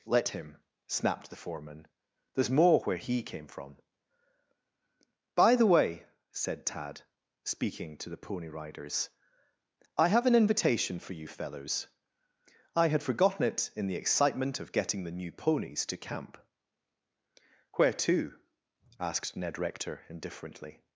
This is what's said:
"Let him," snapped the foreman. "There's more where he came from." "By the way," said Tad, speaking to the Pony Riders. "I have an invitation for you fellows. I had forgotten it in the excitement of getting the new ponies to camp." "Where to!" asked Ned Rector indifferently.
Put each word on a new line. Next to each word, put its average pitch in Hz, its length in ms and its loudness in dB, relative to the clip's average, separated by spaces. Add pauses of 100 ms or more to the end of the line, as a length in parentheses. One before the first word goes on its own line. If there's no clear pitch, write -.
"Let 120 240 2
him," 80 320 -10 (260)
snapped - 420 -2
the - 60 -12
foreman. 78 520 -10 (460)
"There's 117 160 2
more 151 320 6
where 95 160 0
he 123 240 -2
came 78 260 -10
from." 71 300 -12 (1600)
"By 214 200 8
the 233 100 6
way," 127 420 4 (240)
said - 340 -6
Tad, 71 360 -8 (440)
speaking 85 520 -6
to - 120 -10
the 82 80 -6
Pony 87 300 -8
Riders. 76 600 -8 (880)
"I 160 100 4
have 220 180 4
an 240 100 6
invitation 165 640 2
for - 140 -10
you 78 140 -8
fellows. 73 600 -8 (880)
I 165 120 4
had 151 160 2
forgotten 175 400 2
it - 320 -2
in 101 120 -2
the 92 100 -2
excitement 135 600 0
of 82 120 -10
getting 98 320 -2
the 85 80 -6
new 90 200 -6
ponies 113 560 -2
to 90 100 -6
camp." - 400 -10 (1400)
"Where 139 180 4
to!" 151 460 -2 (600)
asked - 360 -4
Ned 87 220 -4
Rector 85 520 -6
indifferently. 80 720 -12 (140)